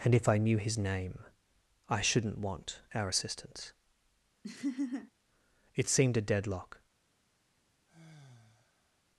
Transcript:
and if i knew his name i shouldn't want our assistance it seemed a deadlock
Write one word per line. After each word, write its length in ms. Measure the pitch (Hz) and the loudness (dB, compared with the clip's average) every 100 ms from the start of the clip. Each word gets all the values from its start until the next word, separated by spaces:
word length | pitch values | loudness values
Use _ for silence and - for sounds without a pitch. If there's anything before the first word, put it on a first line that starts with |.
and 100 | 123 | 6
if 140 | 117 - | 6 6
i 100 | 107 | 4
knew 200 | 110 110 | 4 2
his 200 | 107 110 | 2 0
name 460 | 98 95 92 - - _ _ _ _ _ - | 0 -2 -4 -10 -18 _ _ _ _ _ -4
i 140 | 110 | 0
shouldn't 380 | - 127 107 90 | 2 2 0 -4
want 440 | 101 85 - - _ | -6 -6 -10 -14 _
our 160 | 117 98 | -4 -2
assistance 640 | - - - - - - _ _ _ _ _ _ _ 208 - 269 247 269 240 - _ _ _ _ _ _ | -2 -4 -10 -12 -16 -16 _ _ _ _ _ _ _ -16 -6 -6 -4 -6 -6 -10 _ _ _ _ _ _
it 140 | - 131 | -4 0
seemed 280 | - 131 117 | 2 4 2
a 40 | |
deadlock 640 | 107 104 101 90 - - _ _ _ _ _ _ _ _ _ _ _ 165 160 151 139 120 110 113 120 _ _ _ _ | 0 -2 0 -8 -10 -20 _ _ _ _ _ _ _ _ _ _ _ -20 -20 -20 -20 -20 -20 _ _ _ _ _ _